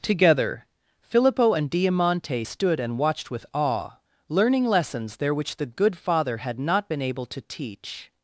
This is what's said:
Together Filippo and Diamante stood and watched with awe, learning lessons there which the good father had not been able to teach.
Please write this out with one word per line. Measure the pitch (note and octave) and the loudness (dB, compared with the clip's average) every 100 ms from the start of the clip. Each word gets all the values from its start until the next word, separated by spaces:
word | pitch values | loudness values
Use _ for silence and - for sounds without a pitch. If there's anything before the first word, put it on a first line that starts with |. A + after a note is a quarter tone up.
Together | - F#3+ F3+ C#3+ A2 C2 - _ _ _ | -2 4 6 6 2 -6 -14 _ _ _
Filippo | _ A#3 C4 B3+ A#3 | _ 4 4 4 4
and | E3+ D3 | 4 0
Diamante | F3 F#3 F3+ F3 F3 - B2 | 0 2 2 2 0 -2 -4
stood | A2+ - F#3+ D3+ | -4 -2 0 0
and | A#2+ A#2+ | -2 0
watched | D3+ D3+ - | 0 -2 -8
with | A#2+ - | -10 -6
awe, | D3 D3 A2+ E2 - _ _ _ | -2 0 -2 -6 -14 _ _ _
learning | E3 A#3 C4 B3 | 0 2 2 2
lessons | G3 D#3 B2 A2 - | 2 0 -6 -8 -4
there | C#3+ | -2
which | D3 D3 - | -2 -6 -6
the | C3+ | -8
good | - G#3 F3 | 0 0 0
father | - E3 C3+ A2+ | -2 0 0 -4
had | B2+ A#2 | -6 -4
not | D3 G3 G3+ | -2 -2 -2
been | D3 | -4
able | C3 B2+ | -4 -4
to | B2 C#3 | -8 -10
teach. | - - B2+ G2+ - - - _ | -12 -10 -10 -10 -16 -16 -18 _